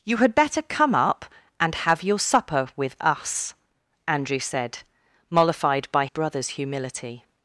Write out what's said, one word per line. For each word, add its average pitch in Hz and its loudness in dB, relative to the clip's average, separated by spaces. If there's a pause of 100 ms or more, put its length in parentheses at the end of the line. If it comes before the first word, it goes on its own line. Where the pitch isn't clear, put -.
"You 226 0
had 226 4
better 302 2
come 285 2
up 135 2 (340)
and 165 0
have 165 0
your 202 0
supper 151 0
with 135 -4
us," - -2 (540)
Andrew 139 -2
said, 123 -6 (500)
mollified 160 2
by 143 2
brother's 139 -4
humility. 131 -8 (200)